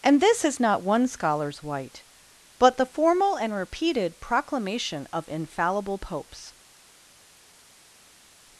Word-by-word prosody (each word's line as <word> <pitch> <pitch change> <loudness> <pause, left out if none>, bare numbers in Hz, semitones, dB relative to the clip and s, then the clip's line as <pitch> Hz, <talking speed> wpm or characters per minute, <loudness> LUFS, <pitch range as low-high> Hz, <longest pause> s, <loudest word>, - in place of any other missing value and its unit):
And 280 +2 +7
this 445 +4 +5
is 290 -4 +1
not 225 -4 +3
one 220 +6 +3
scholar's 150 - -2
white, 140 -4 -9 0.5
but 255 +1 +7
the 260 -1 +2
formal 340 +8 +3
and 225 -1 -3
repeated 190 - -2
proclamation 235 - -3
of 165 -1 -6
infallible 180 +6 -3
popes. - - -12
215 Hz, 110 wpm, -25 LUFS, 165-270 Hz, 0.5 s, And